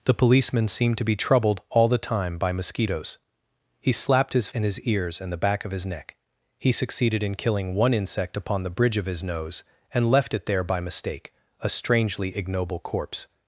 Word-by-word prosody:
The 130 - +5
policeman 125 -2 +4
seemed 120 +3 +3
to 120 - -1
be 110 -1 +1
troubled 105 -4 +2
all 115 0 +5
the 125 +1 +1
time 95 -7 -3
by 90 - 0
mosquitoes. 95 -1 -1 0.6
He - - +1
slapped 135 +2 +4
his 125 -5 +3
and 115 -4 -4
his 100 -2 0
ears 95 -7 -2
and 90 -1 -8
the 85 - -5
back 100 +3 0
of 105 - -8
his 95 -1 -3
neck. 90 -6 -9 0.4
He 130 - +2
succeeded 115 -3 +2
in 100 -1 -2
killing 100 -3 -2
one 120 +5 +3
insect 95 -3 -1
upon 100 -1 -3
the 90 - -5
bridge 115 +4 +1
of 100 - -3
his 90 -2 -4
nose, 85 -2 -4 0.3
and 120 -1 +2
left 135 -4 +3
it 105 -5 -4
there 95 -3 0
by 95 0 -2
mistake, 90 0 -2 0.3
a - - -1
strangely 105 -6 +1
ignoble 95 -2 -4
corpse. - - -2
105 Hz, 200 wpm, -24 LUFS, 95-120 Hz, 0.6 s, The